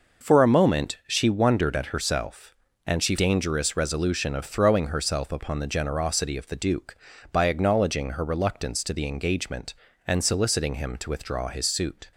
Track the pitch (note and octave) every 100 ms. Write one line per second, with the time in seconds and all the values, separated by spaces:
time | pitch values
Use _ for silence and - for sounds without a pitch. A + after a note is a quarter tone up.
0 | _ _ - C#3+ B2+ C3+ F3+ D2+ C#2+ -
1 | - - A#2 G2+ A#2 A2+ D#2 C2+ C2+ D2+
2 | - D2 A1+ - - _ _ _ - E2+
3 | - F#2+ F#2 F#2+ E2+ D2+ D2 - D#2 D#2
4 | F2+ F2 D#2+ C#2 - - G#2 G#2+ D2 D#2
5 | - D2+ C#2 C#2+ - D2+ C#2+ D#2+ D2 D2+
6 | D#2+ - C#2+ C2+ - - F#2+ F2 - -
7 | - - - E2+ F2 D#2 G2 A2 F#2 D2+
8 | C#2 C#2 D#2 E2 G2 - C2+ A#1+ - D#2
9 | C#2+ C#2 E2+ F#2 - B1 - - _ _
10 | - F2+ - F2+ A2+ - D2+ C#2 C#2 B1
11 | - D2 - C2 B1+ C2 - - F2 -
12 | -